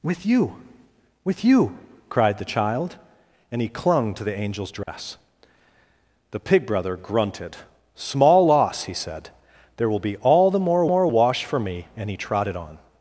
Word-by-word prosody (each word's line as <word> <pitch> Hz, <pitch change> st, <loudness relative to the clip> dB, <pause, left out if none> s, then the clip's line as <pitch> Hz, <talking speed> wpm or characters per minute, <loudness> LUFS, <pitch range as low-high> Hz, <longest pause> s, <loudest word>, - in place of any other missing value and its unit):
"With 175 Hz, +3 st, -4 dB
you, 245 Hz, +3 st, +2 dB, 0.7 s
with 190 Hz, +2 st, -4 dB
you!" 260 Hz, +1 st, +5 dB, 0.3 s
cried 105 Hz, -4 st, +2 dB
the -, -, -7 dB
child; 115 Hz, +11 st, -2 dB, 0.6 s
and 120 Hz, 0 st, -3 dB
he 115 Hz, -, -3 dB
clung 145 Hz, -, 0 dB
to -, -, -10 dB
the 105 Hz, -1 st, -4 dB
Angel's 100 Hz, -1 st, -6 dB
dress. -, -, -11 dB, 1.1 s
The -, -, -7 dB
Pig 190 Hz, 0 st, +3 dB
Brother 95 Hz, -4 st, -3 dB
grunted. 100 Hz, +2 st, -4 dB, 0.4 s
"Small 150 Hz, +7 st, +5 dB
loss!" 150 Hz, -1 st, +3 dB
he -, -, -10 dB
said. -, -, -8 dB, 0.5 s
"There 115 Hz, -1 st, 0 dB
will 105 Hz, -1 st, -1 dB
be 100 Hz, -1 st, -5 dB
all 180 Hz, -, +5 dB
the 195 Hz, -1 st, 0 dB
more 175 Hz, 0 st, +3 dB
more 180 Hz, 0 st, +3 dB
wash 120 Hz, -3 st, +3 dB
for 145 Hz, -, -3 dB
me!" 90 Hz, -7 st, -7 dB
and 110 Hz, -2 st, -8 dB
he 95 Hz, -2 st, -7 dB
trotted 100 Hz, -3 st, -3 dB
on. 80 Hz, -3 st, -12 dB
115 Hz, 165 wpm, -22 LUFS, -, 1.1 s, you